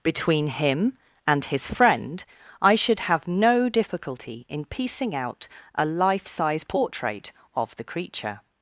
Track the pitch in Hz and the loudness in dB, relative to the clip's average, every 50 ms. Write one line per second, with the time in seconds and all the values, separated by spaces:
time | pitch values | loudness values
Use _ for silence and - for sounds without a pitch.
0 | _ 160 151 - - - 160 151 151 151 123 - 151 143 135 151 202 254 - _ | _ 0 0 0 2 2 2 2 0 -2 -2 0 2 2 2 2 0 0 -2 _
1 | _ _ _ _ _ - 147 143 139 - - 135 - - - - 247 233 151 113 | _ _ _ _ _ 2 2 2 0 -2 -4 -4 -4 -6 2 4 6 6 6 2
2 | 110 120 156 190 - _ - _ - - - - - 190 214 220 - - 226 - | -2 -8 -10 -12 -14 _ -20 _ -20 -20 -6 2 4 4 6 6 4 2 2 0
3 | - - 170 156 - 175 175 190 214 233 240 240 247 247 220 226 214 - - 170 | 2 0 0 0 0 -2 0 4 4 4 4 4 2 2 2 0 0 0 -6 -8
4 | - - 127 123 - - 113 117 123 _ 147 151 147 _ - - 254 247 - - | -6 -8 -10 -10 -10 -12 -12 -14 -12 _ -8 -8 -8 _ -6 -6 -4 -4 -4 -4
5 | 269 226 160 135 127 120 - _ - - - - - - _ - 156 156 160 170 | -4 -4 -2 -4 -4 -6 -6 _ -14 -16 -16 -20 -20 -8 _ -2 -2 0 2 2
6 | 185 190 196 202 - - - - 165 151 151 156 - - - 190 - - - - | 2 2 2 0 -2 -6 -2 0 0 0 0 -2 -4 -2 0 0 0 -2 -4 -4
7 | - 113 107 101 - - _ _ _ _ _ 131 117 - - - 117 - - 170 | -4 -4 -6 -6 -12 -16 _ _ _ _ _ -4 -4 -4 -6 -14 -14 -8 -8 -8
8 | 180 175 - - - 107 104 107 _ _ _ _ | -8 -6 -8 -6 -6 -6 -8 -8 _ _ _ _